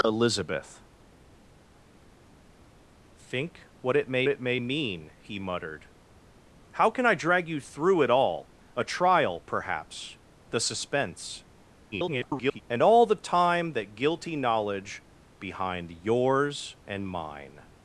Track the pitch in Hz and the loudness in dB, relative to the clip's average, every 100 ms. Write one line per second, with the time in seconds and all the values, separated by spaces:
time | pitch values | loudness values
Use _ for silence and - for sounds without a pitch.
0 | 113 110 117 101 80 73 - - - - | 2 2 2 2 -4 -6 -8 -20 -20 -20
1 | - - - - - - - - - - | -20 -20 -20 -20 -20 -20 -20 -20 -20 -20
2 | - - - - - - - - - - | -20 -20 -20 -20 -20 -20 -20 -20 -20 -20
3 | - - - 127 165 - - - 127 139 | -20 -20 -8 -6 -6 -10 -20 -6 2 2
4 | 127 127 131 139 127 123 120 143 131 87 | 2 2 2 0 -2 -2 -2 -4 -4 -6
5 | 76 - - 104 95 90 85 78 - - | -12 -20 -12 -8 -6 -6 -8 -14 -18 -20
6 | _ - - - - - - - 196 220 | _ -20 -20 -20 -20 -20 -14 2 2 4
7 | 247 170 156 180 170 156 - - 170 185 | 2 2 2 2 2 -8 -8 0 2 4
8 | 131 123 113 78 - - - - 117 - | 6 6 4 -2 -10 -20 -10 -6 -4 0
9 | 180 175 117 82 - 104 98 80 - - | 4 4 2 -2 -4 -6 -4 -6 -8 -14
10 | - - - - - 120 - 113 - 143 | -14 -18 -20 -20 -6 -4 -2 -4 -4 -2
11 | 107 80 - - - - - - - 185 | -2 -6 -14 -14 -18 -20 -20 -20 -10 -6
12 | 180 131 - 135 127 107 - 120 170 233 | -4 -4 -4 -2 -2 -4 -6 2 6 6
13 | 220 208 - 196 175 175 170 127 101 104 | 6 2 2 2 4 2 -2 -4 -6 -2
14 | 139 165 170 156 123 113 104 98 98 - | -2 -2 -6 -2 2 2 0 -4 -6 -16
15 | - - - - 98 87 92 90 85 85 | -18 -20 -20 -12 -12 -4 -4 -4 -8 -6
16 | 98 120 127 135 143 143 - - - 98 | 0 2 4 2 0 -4 -12 -16 -10 -8
17 | 98 87 78 73 69 73 - - | -6 -8 -8 -12 -16 -20 -20 -20